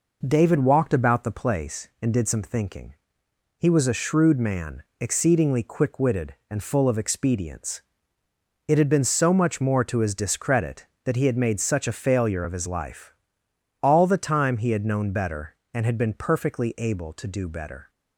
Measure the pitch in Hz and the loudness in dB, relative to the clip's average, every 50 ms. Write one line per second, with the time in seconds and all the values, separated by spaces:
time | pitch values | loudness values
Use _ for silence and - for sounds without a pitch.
0 | _ _ _ _ - 131 143 151 170 165 175 143 131 127 139 156 160 - - 131 | _ _ _ _ -2 2 4 4 6 4 4 4 4 4 4 4 4 2 0 2
1 | 120 120 120 117 - 117 - - - 127 107 82 76 - - - - _ _ _ | 4 2 2 2 0 -6 -8 -4 -2 -2 -2 -2 -4 -8 -10 -12 -14 _ _ _
2 | - 117 110 123 113 - - 110 98 - - 117 104 92 - - 60 62 - _ | -4 0 0 0 0 0 -2 -4 -4 -4 -4 -4 -4 -6 -8 -14 -16 -16 -20 _
3 | _ _ _ _ _ _ _ _ _ _ _ _ - 175 170 160 135 127 110 - | _ _ _ _ _ _ _ _ _ _ _ _ 2 4 4 4 2 2 -2 -2
4 | - - - 156 160 160 151 127 117 107 98 90 82 76 67 67 - _ _ _ | -4 0 2 4 6 6 4 4 2 0 -2 -2 -4 -6 -10 -12 -16 _ _ _
5 | 120 113 - - - 165 170 160 160 143 135 120 110 - - - 151 139 - - | -8 -6 -4 0 4 4 4 4 4 2 2 0 -2 -6 -2 -2 -2 -2 0 -2
6 | 135 127 104 92 78 69 - _ _ _ 104 104 - - - 143 135 127 113 110 | 0 0 0 -2 -6 -8 -14 _ _ _ -8 -8 -6 -2 0 2 2 2 0 -2
7 | 104 - - - - 135 123 98 87 78 65 55 - - - - _ _ _ _ | -4 -6 -6 -2 0 0 0 0 -2 -8 -10 -12 -12 -12 -12 -12 _ _ _ _
8 | _ _ _ _ _ _ _ _ _ _ _ _ _ - 151 147 156 135 151 143 | _ _ _ _ _ _ _ _ _ _ _ _ _ 2 2 4 4 4 4 2
9 | 131 - - - 165 170 185 190 180 160 - - 131 131 135 131 120 - - 117 | 2 0 0 2 2 4 4 4 4 2 0 -2 0 2 2 2 0 0 0 0
10 | 110 104 98 - 104 92 - - - - 139 120 85 71 65 - - _ _ _ | 0 0 0 -2 -4 -4 -4 -6 -2 0 0 0 0 -4 -10 -14 -20 _ _ _
11 | _ 131 123 120 139 135 117 123 127 117 107 101 - - 151 139 - 120 107 - | _ -4 -2 0 0 0 2 2 0 0 0 -2 -2 -2 -2 -2 -2 -4 -8 -2
12 | - 139 127 127 117 110 95 87 87 82 90 90 87 90 87 85 76 65 - - | 0 2 2 2 2 0 0 -2 -4 -6 -6 -6 -6 -6 -6 -6 -8 -8 -12 -18
13 | - - _ _ _ _ _ _ _ _ _ _ _ _ _ _ - 135 151 165 | -20 -20 _ _ _ _ _ _ _ _ _ _ _ _ _ _ 2 4 4 4
14 | 185 180 196 175 - - 156 151 143 131 123 110 113 120 110 104 104 110 107 104 | 4 4 2 -2 0 -2 0 0 2 0 0 -2 -2 -2 -2 0 0 -2 -2 0
15 | 104 101 95 104 95 87 80 76 76 - _ _ _ _ - 117 110 120 117 110 | -2 -2 -2 -2 -4 -4 -6 -8 -10 -12 _ _ _ _ -6 -4 -2 -2 0 0
16 | 123 110 104 _ - - 160 156 - 151 - - 123 117 - - 117 113 107 90 | -2 -2 -2 _ -2 -2 -2 0 -2 -6 -4 -2 -4 -4 -4 -4 -4 -4 -4 -4
17 | 85 78 - - - 101 92 101 92 85 80 85 78 73 69 67 69 _ _ _ | -6 -10 -12 -10 -10 -8 -6 -6 -6 -6 -8 -8 -10 -10 -12 -16 -18 _ _ _
18 | _ _ _ | _ _ _